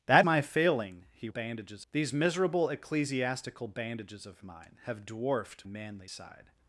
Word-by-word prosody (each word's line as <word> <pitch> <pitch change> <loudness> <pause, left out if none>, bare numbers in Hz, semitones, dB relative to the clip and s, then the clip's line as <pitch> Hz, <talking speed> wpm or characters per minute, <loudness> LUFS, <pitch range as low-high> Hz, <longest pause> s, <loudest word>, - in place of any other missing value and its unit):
"That - - +10
my 160 -2 +5
failing," 140 - +1
he 115 - -10
bandages; 110 -3 -8
"these 150 -3 0
miserable 175 +3 +2
ecclesiastical 130 -4 -3
bandages 110 -2 -8
of 100 0 -18
mine 85 -4 -18
have 105 -4 -8
dwarfed 115 0 -4
manly 100 -1 -12
side. - - -15
115 Hz, 135 wpm, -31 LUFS, 105-145 Hz, -, That